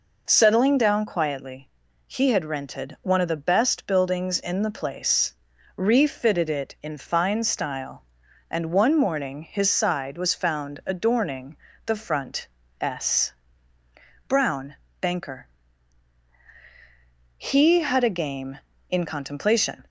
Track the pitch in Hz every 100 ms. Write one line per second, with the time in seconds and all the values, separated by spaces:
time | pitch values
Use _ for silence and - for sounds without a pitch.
0 | _ _ - - 220 226 269 277 220 208
1 | 214 180 151 139 131 131 - _ _ _
2 | _ - 269 214 156 147 143 - 135 156
3 | - 185 175 156 147 185 262 - - 190
4 | 180 180 185 180 175 185 214 214 143 135
5 | 139 - - _ _ _ _ - 190 240
6 | 294 - 226 175 160 147 135 - 156 151
7 | - 170 185 214 226 - 151 135 147 135
8 | _ _ _ _ _ 170 160 180 233 320
9 | 214 156 139 139 165 - 196 - 202 147
10 | 135 156 175 - 175 151 143 143 - 185
11 | 226 240 180 131 131 - - - - 214
12 | - 147 131 - - _ _ _ 143 127
13 | - - - _ _ _ _ _ _ _
14 | - - _ 269 233 139 139 - _ _
15 | 180 180 - 131 - _ _ _ _ _
16 | _ _ _ _ - - - - - _
17 | _ _ _ _ - 277 311 349 294 254
18 | 247 180 147 135 135 139 _ _ _ 180
19 | 165 147 139 143 208 226 - - -